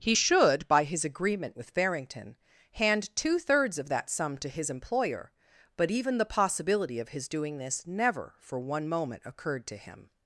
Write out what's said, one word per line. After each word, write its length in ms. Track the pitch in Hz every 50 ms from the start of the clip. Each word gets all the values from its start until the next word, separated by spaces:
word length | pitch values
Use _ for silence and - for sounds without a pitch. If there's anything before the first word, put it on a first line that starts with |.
He 140 | - 226 226
should, 520 | - - - 349 370 262 156 135 143 131 _
by 160 | 151 147 151
his 180 | 143 175 156 165
agreement 540 | 151 135 - 180 208 208 196 160 120 -
with 140 | - 117 -
Farrington, 680 | _ 180 185 190 175 147 131 - - 123 101 101 - _ _ _ _ _ _ _
hand 420 | _ - 220 214 214 214 208 - _
two 200 | - - 311 339
thirds 440 | 349 330 - 277 285 277 - 165 151
of 100 | 135 143
that 220 | 139 117 - -
sum 260 | - - 165 147 139
to 100 | 135 -
his 220 | 139 - 165 156 151
employer, 640 | 131 127 - - 226 254 254 175 120 90 - - _ _ _ _ _ - _ _ _
but 140 | - 170 165
even 300 | 208 247 240 262 254 233
the 60 | 214
possibility 760 | 214 - 220 196 185 - - 156 170 202 208 190 139 120 117
of 100 | 113 -
his 180 | - 143 131
doing 300 | - - 156 151 151 151
this 300 | 143 127 131 - - -
never 480 | 175 180 202 233 247 196 139 82 - _ _
for 200 | _ - 135 127
one 280 | 127 135 147 156 156
moment 360 | 156 165 165 160 127 113 - -
occurred 400 | 120 - - - 160 139 127 117
to 100 | - 110
him. 360 | 95 - 95 92 98 98 _ _ _ _